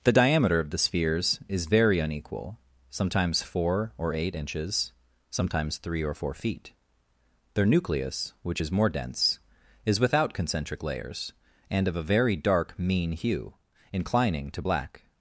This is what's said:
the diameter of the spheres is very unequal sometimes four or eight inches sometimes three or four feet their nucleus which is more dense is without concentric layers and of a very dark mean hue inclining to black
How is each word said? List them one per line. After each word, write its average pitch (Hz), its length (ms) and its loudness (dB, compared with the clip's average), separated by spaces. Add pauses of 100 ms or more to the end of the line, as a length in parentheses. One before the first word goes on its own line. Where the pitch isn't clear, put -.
the 123 80 6
diameter 123 480 6
of 76 120 -2
the 90 80 -4
spheres 82 680 0
is 90 200 -2
very 107 320 4
unequal 76 580 -6 (320)
sometimes 90 540 0
four 90 560 -2
or 80 160 0
eight 85 200 -2
inches 78 580 -6 (360)
sometimes 78 480 -2
three 82 240 -4
or 73 140 -2
four 69 180 -6
feet - 400 -8 (800)
their 101 140 4
nucleus 78 760 0
which 85 220 -4
is 78 100 -2
more 104 180 2
dense - 520 -4 (440)
is 104 140 2
without 135 340 2
concentric 80 520 -4
layers 65 480 -6 (360)
and 95 200 2
of 85 80 -2
a 85 40 0
very 101 360 2
dark 87 420 0
mean 90 320 2
hue 82 440 -4 (360)
inclining 87 600 0
to - 120 -8
black 78 460 -4 (140)